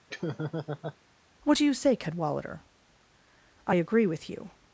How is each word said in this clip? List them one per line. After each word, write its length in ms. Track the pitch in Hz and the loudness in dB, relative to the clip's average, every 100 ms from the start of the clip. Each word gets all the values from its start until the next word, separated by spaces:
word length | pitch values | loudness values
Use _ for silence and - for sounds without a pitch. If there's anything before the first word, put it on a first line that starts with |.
| _ - 165 135 156 165 147 147 156 - _ _ _ _ | _ -6 -6 -4 -4 -4 -6 -8 -8 -12 _ _ _ _
What 140 | 294 294 | 2 4
do 80 | |
you 100 | 294 | 4
say, 220 | 254 285 226 | 4 2 2
Cadwallader?" 640 | 165 170 151 139 - 160 - _ _ _ _ _ _ _ _ _ - | -2 -4 -2 -2 -6 -14 -16 _ _ _ _ _ _ _ _ _ 0
"I 100 | |
agree 340 | 180 165 226 208 | 0 4 4 4
with 220 | 160 - | 0 -8
you. 220 | - 190 - _ | -12 -14 -20 _